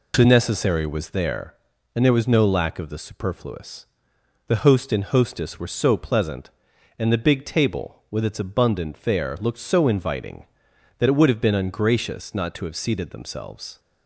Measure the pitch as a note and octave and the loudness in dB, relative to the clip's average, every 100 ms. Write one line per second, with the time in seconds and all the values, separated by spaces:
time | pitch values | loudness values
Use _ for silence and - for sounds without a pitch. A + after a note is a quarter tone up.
0 | _ - A#2+ B2 - G#2+ G2 E2 D#2 D2+ | _ 4 6 6 4 -2 0 0 -2 -6
1 | - F#2+ E2 A1 G1+ _ _ _ _ A#2 | -6 -4 -4 -4 -10 _ _ _ _ 2
2 | B2+ A#2+ A2+ A2+ G#2 F#2 E2 - D#2 D2+ | 4 4 4 4 4 2 -2 -6 -10 -10
3 | - - G2+ F2+ C2+ - - - _ _ | -14 -6 -6 -6 -12 -14 -16 -20 _ _
4 | _ _ _ _ _ A2 D3 C3 - G#2 | _ _ _ _ _ 4 6 4 2 -2
5 | F#2+ B2+ B2 - D#2+ - - - C#3 G#2+ | 2 2 2 -2 -10 -8 -10 -2 2 0
6 | - A2+ E2 B1+ - _ _ _ _ - | 0 -2 -2 -8 -14 _ _ _ _ -4
7 | A2+ A#2 C3 C3+ C3 E3 C3+ C#2+ - _ | 0 2 2 0 -2 0 0 -2 -10 _
8 | _ G#2+ A2 - F#2+ A2+ A#2+ F#2 D#2+ D2 | _ -4 -4 -4 -4 0 2 0 -4 -6
9 | - F#2+ C#2 D2+ A2+ - - F3+ C#3+ G2+ | -2 -2 -2 -4 -6 -6 0 2 2 0
10 | E2+ C#2 G1+ G1+ - _ _ _ _ _ | -2 -6 -8 -16 -20 _ _ _ _ _
11 | A#2+ C#3 D3+ A2+ A2+ G2+ F#2 - G#2+ A#2+ | 0 4 4 4 2 0 -2 0 0 2
12 | - - - G#2 F2 - E2+ - - G#2 | -2 -10 -8 -6 -6 -6 -10 -6 -4 -4
13 | F2 - - - G1+ - - - _ _ | -6 -12 -12 -12 -12 -16 -18 -18 _ _